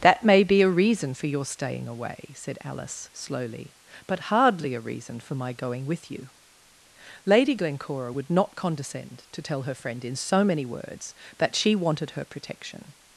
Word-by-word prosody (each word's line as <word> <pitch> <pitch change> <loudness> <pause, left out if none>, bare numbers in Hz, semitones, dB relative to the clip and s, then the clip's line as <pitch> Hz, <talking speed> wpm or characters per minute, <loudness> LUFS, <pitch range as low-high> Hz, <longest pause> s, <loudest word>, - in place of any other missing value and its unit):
"That 180 +7 +8
may 200 -1 +10
be 200 -1 +6
a 190 - +7
reason 185 - +3
for 150 - -5
your 145 -1 -2
staying 65 - -5
away," 120 0 -10
said - - -9
Alice, - - -9
slowly, 120 -2 -8 0.3
"but 190 -1 -2
hardly 210 - +5
a 120 - -6
reason 115 +1 -10
for 145 +6 -9
my 125 -1 -5
going 125 +1 -6
with 165 +3 -5
you." - - -12 1.0
Lady 245 +9 +6
Glencora 140 - -5
would 135 +2 -7
not 185 +3 +2
condescend 140 -7 -6
to - - -10
tell 145 -4 -5
her 135 0 -5
friend 125 0 -8
in 120 +2 -6
so 190 +8 +3
many 170 -9 +1
words 120 - -10 0.2
that - - +1
she 215 0 +5
wanted 165 -6 -1
her - - -8
protection. - - -13
145 Hz, 180 wpm, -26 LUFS, 125-190 Hz, 1.0 s, may